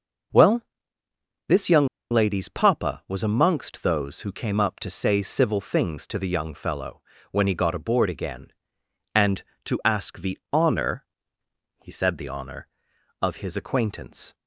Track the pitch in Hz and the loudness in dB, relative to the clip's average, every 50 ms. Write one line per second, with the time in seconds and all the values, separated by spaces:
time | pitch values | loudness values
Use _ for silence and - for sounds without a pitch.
0 | _ _ _ _ _ _ - 113 143 196 226 240 _ _ _ _ _ _ _ _ | _ _ _ _ _ _ 6 8 8 8 6 2 _ _ _ _ _ _ _ _
1 | _ _ _ _ _ _ _ _ _ - 160 - - - 170 151 143 131 _ _ | _ _ _ _ _ _ _ _ _ 2 2 2 4 4 6 6 4 4 _ _
2 | _ _ 117 117 110 104 98 98 92 - _ - - 107 - _ - 76 67 - | _ _ 2 2 4 4 0 -2 -4 -4 _ 2 2 2 2 _ -2 -4 -4 -6
3 | _ - 95 92 107 104 104 120 151 185 175 131 - - - - - 95 82 76 | _ -8 -4 -2 -2 0 2 2 2 2 2 -2 -4 -10 -14 -2 0 0 0 0
4 | 69 71 - - - 104 - - - 107 101 104 104 95 _ _ - 101 - - | -2 -6 -8 -8 -8 -8 -8 -6 -4 -2 0 0 0 -2 _ _ -8 -6 -4 -2
5 | - 113 104 101 98 - - - 131 104 107 101 - - - 165 120 87 76 73 | 0 0 0 0 0 -2 0 0 0 2 0 -4 -2 -2 -2 0 0 0 -4 -6
6 | - - - 95 92 92 87 80 80 80 73 - - 92 76 71 67 65 - _ | -8 -6 -6 -4 -4 -2 -2 -4 -4 -6 -10 -6 -6 -6 -4 -4 -8 -10 -12 _
7 | _ _ _ - _ _ - 101 101 98 92 85 90 82 82 82 78 113 117 123 | _ _ _ -20 _ _ -2 0 0 0 0 0 0 -2 -2 -4 -4 -2 0 2
8 | 110 92 82 76 85 76 64 62 - _ _ _ _ _ _ _ _ _ _ _ | 0 0 -2 -4 -6 -6 -6 -10 -16 _ _ _ _ _ _ _ _ _ _ _
9 | _ _ _ 107 104 101 98 - - _ _ _ _ - 127 - - 110 107 101 | _ _ _ 4 4 4 0 -4 -6 _ _ _ _ -6 -6 -2 0 -2 0 0
10 | - - - - 85 95 - _ _ _ - 156 165 160 113 80 62 64 87 139 | -4 -6 -8 -6 -6 -6 -6 _ _ _ -2 0 0 0 0 0 -2 -4 -6 -8
11 | _ _ _ _ _ _ _ _ _ _ _ _ _ _ _ _ _ 90 85 - | _ _ _ _ _ _ _ _ _ _ _ _ _ _ _ _ _ -12 -6 -2
12 | 98 92 87 73 73 65 67 69 67 65 67 69 - _ _ _ _ _ _ _ | -2 -2 -2 -4 -10 -8 -8 -8 -10 -10 -12 -14 -14 _ _ _ _ _ _ _
13 | _ _ _ _ - 92 - - 104 92 82 101 - - - 131 113 107 - - | _ _ _ _ -4 -4 -4 -4 -6 -4 -4 -6 -6 -2 -2 -2 -2 -2 -4 -8
14 | 67 - - - - - _ _ _ | -14 -10 -6 -6 -6 -6 _ _ _